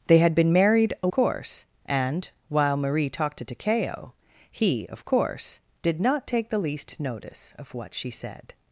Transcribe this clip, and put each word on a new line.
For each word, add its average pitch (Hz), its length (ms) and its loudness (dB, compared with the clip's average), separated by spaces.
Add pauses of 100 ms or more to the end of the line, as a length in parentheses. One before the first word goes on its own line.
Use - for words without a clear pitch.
They 165 120 8
had 165 160 4
been 165 180 6
married 214 480 4
a 185 100 0
course, - 540 -2 (200)
and, 139 440 -2 (200)
while 143 280 2
Marie 143 320 0
talked - 280 -4
to 123 80 -8
Takeo, 185 680 -4 (380)
he, 135 360 0
of - 180 -14
course, - 540 -2 (220)
did 160 180 0
not 254 280 0
take 226 220 -2
the 214 100 -2
least 151 400 -4
notice 120 580 -8
of - 160 -14
what 117 200 -10
she - 180 -6
said. - 420 -8 (180)